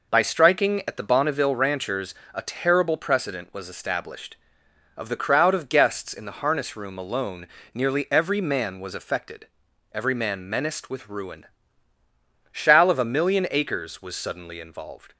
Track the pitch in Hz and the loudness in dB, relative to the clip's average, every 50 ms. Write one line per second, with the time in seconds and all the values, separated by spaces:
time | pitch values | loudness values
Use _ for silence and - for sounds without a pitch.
0 | _ _ - 113 - - - - 160 170 185 185 202 202 202 202 - - - - | _ _ 2 4 4 2 4 6 6 6 6 4 0 0 0 -2 -4 -6 -8 -8
1 | 104 - 123 131 139 151 139 143 143 139 135 120 131 139 147 135 - - 98 95 | 0 2 4 4 4 2 0 2 0 0 2 2 0 0 0 -2 -2 -4 -4 -4
2 | 95 90 - - - - - 98 - - - - - 175 175 180 175 165 160 - | -4 -6 -10 -16 -20 -10 -10 -8 -8 -8 -12 -2 2 2 4 4 2 0 -2 -4
3 | - - 139 127 - 104 92 90 85 - - 98 92 90 90 - - 98 90 87 | 0 0 0 0 0 -4 -8 -10 -12 -10 -10 -10 -10 -10 -12 -8 -4 -4 -4 -4
4 | 85 82 76 - - - - _ _ _ _ _ _ _ _ _ _ _ _ - | -4 -8 -12 -12 -14 -18 -18 _ _ _ _ _ _ _ _ _ _ _ _ -12
5 | - 110 120 - - - 143 147 165 185 185 180 147 - - 147 135 117 - - | -6 -6 -4 -4 2 2 4 6 6 4 4 0 -4 2 6 6 6 6 4 -4
6 | - - - - 110 101 98 - - 147 160 151 123 - - 110 101 98 95 92 | -6 -8 -10 -10 -10 -12 -10 -4 -2 -2 0 0 -4 -6 -8 -8 -10 -8 -8 -8
7 | 92 92 110 135 127 101 92 87 87 - - - - - _ 117 131 135 135 143 | -6 -4 -4 -2 -2 -4 -6 -10 -14 -16 -20 -20 -20 -12 _ -2 0 0 0 0
8 | 139 _ 143 151 165 175 202 208 190 147 143 135 113 98 92 95 95 95 92 - | -2 _ 2 2 2 2 -2 -2 0 0 0 0 -2 -4 -6 -6 -8 -8 -8 -8
9 | - - 107 107 _ - - - - _ _ _ _ _ _ _ _ _ - 107 | -4 -4 -4 -4 _ -10 -16 -16 -16 _ _ _ _ _ _ _ _ _ -8 -2
10 | 107 131 127 120 113 107 98 95 92 95 107 123 143 156 151 - - - 131 123 | -2 0 0 0 -2 -2 -2 -4 -6 -4 -4 -2 -2 -2 -6 -6 -8 -8 -10 -10
11 | - 104 104 101 98 92 82 80 - - _ _ _ _ _ _ _ _ _ _ | -8 -8 -8 -8 -6 -8 -10 -14 -18 -20 _ _ _ _ _ _ _ _ _ _
12 | _ _ _ _ _ _ _ _ _ _ _ - - 151 151 160 175 190 165 131 | _ _ _ _ _ _ _ _ _ _ _ 0 4 6 8 8 8 6 4 2
13 | 120 113 123 147 170 185 196 196 185 - - 147 147 - 113 90 82 80 - - | 0 0 0 0 2 2 2 0 0 0 0 -2 -2 0 -4 -6 -6 -8 -12 -12
14 | - 90 87 - - 101 85 87 87 85 85 82 82 82 80 82 80 80 67 - | -10 -8 -8 -6 -6 -6 -6 -8 -10 -12 -12 -12 -12 -12 -12 -12 -10 -10 -12 -14
15 | - - _ | -18 -20 _